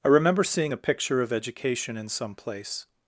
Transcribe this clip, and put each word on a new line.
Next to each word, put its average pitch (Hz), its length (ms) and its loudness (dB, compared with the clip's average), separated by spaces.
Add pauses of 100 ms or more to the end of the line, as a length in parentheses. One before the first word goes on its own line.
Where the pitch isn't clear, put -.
I - 40 2
remember 165 360 6
seeing 156 300 -2
a 123 60 -4
picture 135 440 -2
of 120 120 -2
Education 120 640 -4
in 107 100 -10
some 107 260 -8
place. 101 520 -12 (220)